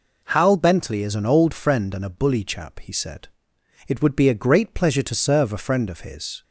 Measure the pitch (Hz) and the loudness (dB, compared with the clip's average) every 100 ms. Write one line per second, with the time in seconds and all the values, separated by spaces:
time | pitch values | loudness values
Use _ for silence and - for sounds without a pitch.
0 | _ _ - 156 185 196 117 185 - 104 | _ _ -2 2 4 4 4 2 0 -4
1 | 104 104 107 151 165 - 151 131 98 95 | -2 -2 2 4 2 0 0 0 -2 -6
2 | 95 90 139 123 95 - 80 - - - | -8 -2 0 0 -4 -10 -12 -16 -10 -10
3 | 82 73 - _ _ _ _ _ - 135 | -10 -14 -20 _ _ _ _ _ -6 0
4 | 151 135 135 107 123 165 226 - 170 135 | 0 4 2 2 4 4 2 0 0 0
5 | - - - 147 120 104 - 131 104 85 | -4 -4 0 2 0 -4 -2 -2 -2 -6
6 | 78 73 - - _ | -14 -12 -14 -14 _